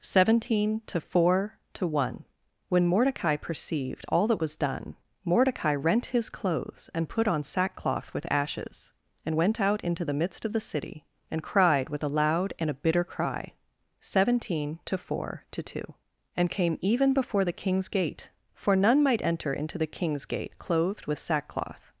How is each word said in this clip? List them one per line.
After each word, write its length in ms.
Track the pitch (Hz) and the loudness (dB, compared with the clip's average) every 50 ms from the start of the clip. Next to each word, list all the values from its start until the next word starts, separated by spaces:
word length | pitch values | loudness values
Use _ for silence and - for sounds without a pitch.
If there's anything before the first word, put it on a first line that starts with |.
| - | -6
Seventeen 760 | - - 190 185 214 226 233 - - 226 208 208 214 214 220 _ | 2 4 4 6 6 4 2 2 0 0 0 2 0 -2 -4 _
to 120 | - - 170 | -4 -4 -4
four 600 | - - - 175 165 175 180 190 196 214 - _ _ _ _ | -4 2 2 4 4 6 4 2 0 -4 -8 _ _ _ _
to 100 | - 185 | -4 -4
one 380 | 165 151 147 131 117 - - - _ _ _ _ _ _ _ _ _ | 0 0 0 0 0 -4 -10 -14 _ _ _ _ _ _ _ _ _
When 180 | 180 180 175 | 2 4 4
Mordecai 480 | 175 175 208 254 269 262 - - 165 147 | 4 4 4 2 2 0 0 0 0 0
perceived 680 | 147 - - 160 - - - - 147 131 131 - - - | 0 -2 -6 -6 -4 -2 -2 -2 -2 -2 -4 -6 -8 -4
all 180 | - - 170 202 220 | 0 2 2 4 2
that 120 | 226 - | 2 0
was 140 | 165 151 - | 0 -4 -2
done, 400 | _ 156 135 131 - - - 151 _ _ _ _ _ _ | _ -2 -2 -2 -4 -6 -10 -12 _ _ _ _ _ _
Mordecai 520 | 170 170 220 254 262 247 - - 156 147 | 2 4 4 4 2 0 0 0 0 0
rent 320 | 139 139 160 190 240 - | 2 2 2 2 2 0
his 200 | - - 240 226 | 0 -2 -2 -2
clothes, 640 | - - - - 190 165 127 - - - - - - | -2 -8 -4 -2 0 0 0 -2 -6 -10 -12 -14 -6
and 160 | - 170 165 | -4 -4 -4
put 200 | - - 226 220 | -2 0 0 0
on 160 | 214 170 151 147 | 2 0 0 -2
sackcloth 680 | - - 190 185 190 _ - - 139 127 - - - | -2 0 0 -2 -2 _ -4 -2 -2 -2 -2 -4 -4
with 140 | - 151 - - | -8 -6 -4 0
ashes, 600 | - 143 143 - - - - - - - - - _ _ _ _ _ _ _ | 0 0 0 -2 -4 -6 -6 -8 -8 -12 -12 -14 _ _ _ _ _ _ _
and 100 | 170 160 | -2 2
went 240 | 156 165 196 220 - | 2 2 2 2 2
out 180 | 196 196 208 208 - | 0 0 0 0 -2
into 200 | 175 175 - 170 | -2 -2 -2 -2
the 120 | 139 143 | -2 0
midst 280 | 143 165 190 - - - | 0 -2 -2 -2 -6 -6
of 100 | 214 214 | -2 -2
the 140 | 220 - | -2 -4
city, 380 | - - 147 - - - 151 _ _ _ _ _ _ | -2 -4 -6 -6 -6 -10 -14 _ _ _ _ _ _
and 140 | 160 160 - | -6 -6 -6
cried 460 | - - 202 185 170 151 139 131 - | 0 2 4 4 6 4 2 0 -2
with 140 | 151 143 - | -4 -4 -2
a 60 | 143 | -2
loud 460 | 143 151 151 156 160 175 190 196 - | 0 2 2 2 2 0 0 -2 -2
and 100 | - 165 | -2 -2
a 120 | 156 139 _ | -2 -2 _
bitter 240 | - 165 160 175 175 | 0 2 2 2 0
cry; 500 | - - - 160 139 123 - - - _ _ _ _ _ _ _ _ _ _ | -2 -4 -4 -2 -2 -2 -6 -8 -10 _ _ _ _ _ _ _ _ _ _
seventeen 800 | - - - - - 233 240 233 - - 180 151 147 147 160 165 _ | -8 0 2 2 4 4 2 0 0 -2 -2 -2 -2 -4 -6 -8 _
to 120 | - 196 | -6 -6
four 480 | 185 - - 147 - - - - - _ _ | -6 -4 -4 -4 -4 -4 -6 -8 -10 _ _
to 100 | - - | -8 -8
two 320 | 156 - - - - - - _ _ _ _ _ _ _ _ | -8 -6 -8 -8 -8 -8 -14 _ _ _ _ _ _ _ _
And 140 | - 175 175 | 0 0 0
came 300 | - - 180 170 165 - | 2 0 0 0 0 0
even 320 | - 196 226 247 277 269 262 | 2 0 2 4 4 4 4
before 320 | 269 254 - - 202 196 | 2 0 0 0 0 0
the 80 | 180 175 | 0 -2
king's 340 | - - 196 185 190 185 | -2 -2 0 0 0 0
gate: 440 | - - 190 180 143 - - - - _ _ _ _ _ | 0 -2 -2 -2 -2 -4 -10 -18 -20 _ _ _ _ _
for 200 | - - 202 196 | -4 0 2 4
none 280 | 190 190 214 262 294 294 | 4 4 4 6 4 4
might 180 | 277 247 - | 4 2 2
enter 320 | - 165 165 160 - 143 135 | 2 0 0 0 -2 -4 -2
into 240 | - 147 156 - | -2 -4 -4 -2
the 80 | 156 160 | -2 -2
king's 400 | 160 - - 180 160 151 143 - | -2 -2 -2 0 0 0 -2 -2
gate 320 | _ - 104 90 - - | _ -4 -4 -4 -8 -10
clothed 480 | _ - - 170 160 165 185 208 - - | _ -4 0 0 2 2 0 -2 -6 -4
with 140 | - 151 - | -4 -4 -4
sackcloth. 680 | - - 165 147 - - - - - - - - _ - _ _ | -2 -2 -2 -2 -2 -4 -6 -6 -6 -6 -10 -16 _ -20 _ _